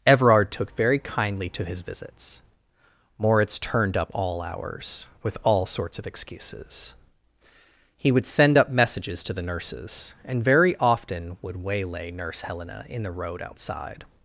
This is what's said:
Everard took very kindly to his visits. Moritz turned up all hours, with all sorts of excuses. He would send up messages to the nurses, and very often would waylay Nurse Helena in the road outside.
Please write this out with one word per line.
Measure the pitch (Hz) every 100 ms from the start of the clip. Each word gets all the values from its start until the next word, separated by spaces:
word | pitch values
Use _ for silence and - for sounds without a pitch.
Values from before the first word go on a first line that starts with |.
Everard | - 135 123 110 101
took | - 101
very | - 113 139
kindly | - - 104 98 92
to | -
his | 90 92
visits. | 90 95 - - - - _ _ _ _ _ _ _ -
Moritz | 107 110 104 -
turned | - 117 101 95
up | 82
all | - 92 85
hours, | 85 87 - - - - - _
with | 110 -
all | 113 101
sorts | 92 - 87 -
of | -
excuses. | - - - - - - - - - _ _ _ _ _ _ _ _ _ _
He | 143
would | 127 -
send | - 147 143
up | 131
messages | 127 117 - - 87
to | -
the | 95
nurses, | 87 85 - 62 - - - -
and | - 123
very | 117 143 185 -
often | 123 117 - 87 85 90
would | - 92
waylay | 95 101 92 85 85
Nurse | 87 85 -
Helena | - 87 85 104 -
in | 123
the | 101
road | 87 87 90
outside. | - - - - - - - _